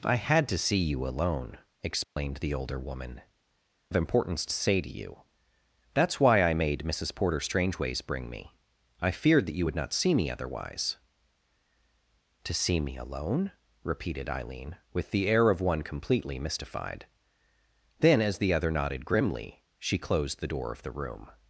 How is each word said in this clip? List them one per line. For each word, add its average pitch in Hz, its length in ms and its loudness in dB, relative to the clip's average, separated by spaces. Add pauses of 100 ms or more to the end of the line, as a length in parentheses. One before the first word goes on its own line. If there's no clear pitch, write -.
"I 113 100 4
had 156 340 2
to 92 80 0
see 101 200 2
you 71 300 2
alone," 65 500 -2 (260)
explained 71 540 -4
the 73 160 -2
older 65 260 -4
woman. 64 420 -8 (680)
"of - 80 -2
importance 87 500 2
to - 80 -6
say 95 280 2
to - 80 -10
you - 320 -12 (720)
that's 165 260 0
why 113 240 8
I 85 100 4
made 78 300 0
Missus 82 260 -4
Porter 82 300 0
Strangeways 87 640 -2
bring 64 280 -6
me. 52 220 -14 (500)
I 90 80 2
feared 143 380 4
that 78 80 -6
you 87 100 2
would 78 120 0
not 71 180 -4
see 180 200 2
me 82 160 2
otherwise." 60 680 -6 (1500)
"To - 100 -4
see 85 280 2
me 65 160 -4
alone?" 76 540 -4 (300)
repeated 76 460 -4
Eileen, 65 480 -8 (160)
with 90 200 -4
the 98 160 2
air 113 220 6
of 92 120 2
one 82 200 2
completely 71 560 -2
mystified. 50 680 -6 (920)
Then, 156 200 6
as 104 200 2
the 95 120 4
other 80 180 2
nodded 71 360 -2
grimly, 92 580 0 (160)
she - 180 -2
closed 76 440 -2
the 80 60 -4
door 64 260 -4
of - 80 -12
the 64 100 -8
room. 60 400 -8 (180)